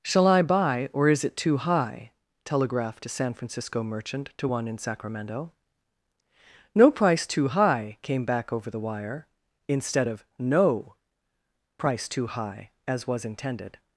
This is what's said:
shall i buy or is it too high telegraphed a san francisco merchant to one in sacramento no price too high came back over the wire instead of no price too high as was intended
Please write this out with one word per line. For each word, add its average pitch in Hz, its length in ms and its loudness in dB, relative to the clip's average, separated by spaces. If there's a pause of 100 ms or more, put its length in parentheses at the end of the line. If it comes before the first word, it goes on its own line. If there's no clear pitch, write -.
shall 185 240 4
i 185 140 6
buy 147 520 2
or 143 160 4
is 151 140 4
it - 140 -2
too 151 200 2
high 131 540 -2 (320)
telegraphed 123 600 -2
a 117 40 -8
san 123 240 -4
francisco 120 500 -6
merchant 110 540 -6
to 143 100 -4
one 120 220 -2
in 113 100 -6
sacramento 110 760 -8 (1200)
no 247 180 10
price 185 360 2
too 143 220 0
high 123 520 0
came 131 240 -2
back 120 280 -2
over 113 180 -6
the 113 80 -8
wire 110 480 -8 (400)
instead 135 420 0
of 110 160 -6 (140)
no 139 580 2 (840)
price 131 300 -2
too 123 200 -4
high 107 420 -8 (160)
as 127 220 -4
was 120 180 -4
intended 110 520 -8 (180)